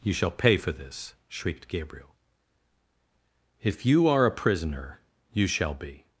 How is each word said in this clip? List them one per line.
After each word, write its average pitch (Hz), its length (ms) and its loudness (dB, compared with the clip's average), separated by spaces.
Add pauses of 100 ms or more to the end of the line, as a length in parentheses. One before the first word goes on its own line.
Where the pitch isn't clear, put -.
"You 101 100 0
shall 87 180 0
pay 113 260 4
for 85 140 -4
this," - 420 -14 (140)
shrieked - 400 -8
Gabriel. - 480 -12 (1500)
"If 110 240 -4
you 160 220 4
are 139 180 4
a 110 60 4
prisoner 78 720 -2 (300)
you 101 160 2
shall 80 260 -2
be. 71 320 -14 (160)